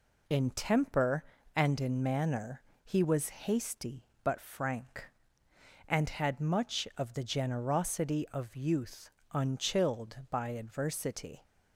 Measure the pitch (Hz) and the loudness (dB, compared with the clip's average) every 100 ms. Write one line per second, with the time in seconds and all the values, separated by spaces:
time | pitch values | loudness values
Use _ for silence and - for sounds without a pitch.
0 | _ _ _ 143 131 - - 226 277 139 | _ _ _ 2 2 -2 2 2 4 2
1 | 127 147 - _ - - 147 135 131 127 | 2 2 -4 _ -6 2 2 2 0 0
2 | 131 135 160 123 110 131 _ _ - 190 | 2 2 0 0 -4 -12 _ _ 0 2
3 | 165 156 - - - 226 - - 117 131 | 4 4 0 -6 0 0 -2 -8 -8 -10
4 | _ _ - - - - 131 123 127 - | _ _ -2 -2 -8 -4 -2 -2 -8 -16
5 | - _ _ _ _ _ - - - 156 | -16 _ _ _ _ _ -20 -20 0 0
6 | 151 - 147 131 151 180 233 - - - | 0 0 0 2 0 2 0 -4 -6 -6
7 | 127 131 123 139 131 123 123 151 180 - | -6 -4 -2 -2 0 -2 0 0 0 -2
8 | 151 151 - 139 120 131 143 160 117 - | 0 0 -2 -6 -6 -4 2 2 0 -12
9 | - _ _ 147 135 131 - 196 170 113 | -20 _ _ 0 0 0 0 2 2 0
10 | 110 131 131 123 120 117 113 - 147 - | -8 -14 -4 -2 -2 -6 -8 -4 -2 -2
11 | 135 - 85 78 _ _ _ | -6 -6 -12 -14 _ _ _